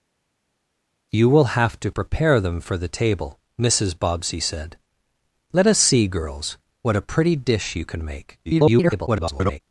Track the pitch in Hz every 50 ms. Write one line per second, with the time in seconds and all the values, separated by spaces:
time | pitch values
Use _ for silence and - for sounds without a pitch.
0 | _ _ _ _ _ _ _ _ _ _ _ _ _ _ _ _ _ _ _ _
1 | _ _ - 110 113 123 139 156 143 113 - 123 117 110 - - - 104 - -
2 | 98 - - - 156 160 143 113 92 90 87 85 - - 101 85 87 85 - -
3 | 117 113 101 82 80 73 - _ _ _ _ - 113 120 - - 110 95 85 -
4 | 101 87 85 85 85 - - 85 - - - 80 78 82 - _ _ _ _ _
5 | _ _ _ _ _ _ _ _ _ _ - 175 190 220 202 - - - 139 123
6 | 107 95 92 87 80 76 71 73 - - - _ _ _ _ _ - 120 104 101
7 | - - - - 160 175 170 143 120 - 113 95 - - - 85 80 - - 85
8 | 80 76 71 69 - - - _ _ - 156 165 151 113 113 123 127 131 110 90
9 | - - 113 95 85 80 - - 95 95 - - _ _